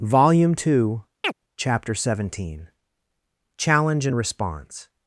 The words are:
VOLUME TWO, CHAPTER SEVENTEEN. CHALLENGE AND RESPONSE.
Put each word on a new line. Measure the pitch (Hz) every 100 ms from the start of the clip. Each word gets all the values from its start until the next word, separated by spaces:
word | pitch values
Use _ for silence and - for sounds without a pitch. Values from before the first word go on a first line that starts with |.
VOLUME | 107 131 147 170 170
TWO, | 165 160 135 110 113 - _ 415 - _ -
CHAPTER | 135 117 -
SEVENTEEN. | 107 123 107 98 - 87 78 85 _ _ _ _ _ _ _ _ -
CHALLENGE | - 151 156 151 135
AND |
RESPONSE. | 120 110 - 95 76 69 - - _